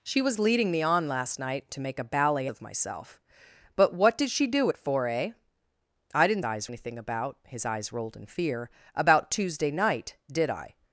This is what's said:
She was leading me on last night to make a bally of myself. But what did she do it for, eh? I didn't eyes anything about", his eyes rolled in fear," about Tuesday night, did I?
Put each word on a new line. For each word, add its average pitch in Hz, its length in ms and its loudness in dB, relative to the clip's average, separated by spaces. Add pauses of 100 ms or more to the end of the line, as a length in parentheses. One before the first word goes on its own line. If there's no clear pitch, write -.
She - 180 0
was 254 180 0
leading 220 320 4
me 165 100 0
on 165 260 2
last 131 320 -4
night 135 320 -6
to 139 100 -8
make 135 180 -6
a 127 40 -6
bally 143 460 0
of 110 120 -10
myself. 101 600 -10 (540)
But 190 180 4
what 202 240 4
did 285 120 -2
she 277 180 0
do 254 220 2
it 180 100 0
for, 135 300 -2
eh? 120 240 -2 (800)
I 156 140 6
didn't 196 200 0
eyes 110 260 -4
anything 117 320 -10
about", 117 480 -6
his 123 220 -8
eyes 110 260 -4
rolled 113 240 -6
in 107 80 -14
fear," 123 460 -4 (240)
about 160 340 6
Tuesday 165 400 0
night, 156 480 -2 (140)
did 151 180 2
I? 80 240 -8 (200)